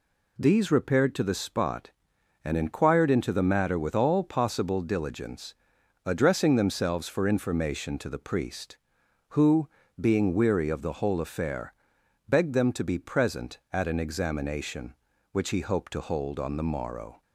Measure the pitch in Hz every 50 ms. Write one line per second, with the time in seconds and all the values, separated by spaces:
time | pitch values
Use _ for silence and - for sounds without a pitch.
0 | _ _ _ _ _ _ _ - 113 139 190 226 202 - 151 123 - - 139 131
1 | 135 135 - - 110 95 92 - - - _ - 98 71 58 62 _ - _ _
2 | _ _ _ _ _ _ _ _ _ 76 80 82 80 80 - - 160 156 165 170
3 | 165 143 135 123 113 - 92 95 92 92 98 98 95 87 90 85 76 78 - 107
4 | 117 147 175 196 175 _ - 127 120 113 - - 101 85 95 95 87 80 101 87
5 | 76 71 60 - 62 60 64 - - - - _ _ _ _ _ _ _ _ _
6 | _ 95 90 82 123 170 185 - - 160 139 117 101 95 - - 101 87 85 87
7 | 80 - - 101 98 98 104 98 - 98 87 82 80 76 69 - - 73 71 69
8 | - 78 69 69 _ - 113 92 65 58 - - - _ - _ _ _ _ _
9 | _ _ _ _ _ _ - 143 151 151 156 160 151 _ _ _ _ _ _ -
10 | 127 117 110 107 104 95 85 98 117 113 104 90 78 76 78 71 71 82 - -
11 | 113 104 95 85 78 - - - 87 73 69 64 58 - _ _ _ _ _ _
12 | _ _ _ _ _ - - 156 180 151 123 127 127 127 120 - 98 82 90 85
13 | - - - 143 127 104 - 65 60 62 - - _ _ - 92 92 82 82 82
14 | 82 76 78 92 90 80 76 73 69 71 76 76 71 - - 76 62 60 - _
15 | _ _ _ _ _ _ _ 98 95 - - 92 76 - 98 85 - - - 80
16 | - - 87 76 71 71 71 73 67 67 73 76 80 82 76 69 60 60 60 58
17 | 55 57 - _ _ _